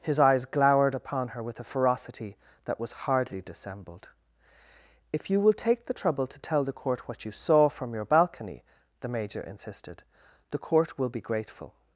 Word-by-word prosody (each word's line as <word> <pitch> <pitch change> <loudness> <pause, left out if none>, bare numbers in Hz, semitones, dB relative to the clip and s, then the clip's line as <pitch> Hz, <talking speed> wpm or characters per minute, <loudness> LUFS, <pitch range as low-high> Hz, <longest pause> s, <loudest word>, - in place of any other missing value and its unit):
His 150 -1 -1
eyes 135 -3 +6
glowered 140 0 +4
upon 130 -1 -4
her 115 0 -9
with 115 0 -9
a - - -9
ferocity 125 -5 -1 0.3
that - - -4
was 115 - -2
hardly 130 -8 -1
dissembled. 90 0 -11 1.0
"If 155 - -4
you 195 +1 +3
will 215 +1 +6
take 235 +2 0
the 255 - -3
trouble 135 - 0
to 140 +2 -10
tell 150 0 0
the 135 0 -4
court 130 -2 -4
what 120 - -9
you 110 - -8
saw 150 +6 +5
from 130 -4 -8
your 110 -1 -5
balcony," 155 - +2 0.4
the - - -6
major 110 -4 -5
insisted, - - -10 0.5
"the - - -3
court 160 0 +1
will 130 -2 -1
be 115 -1 -7
grateful." 110 -1 -6
130 Hz, 180 wpm, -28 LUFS, 115-150 Hz, 1.0 s, eyes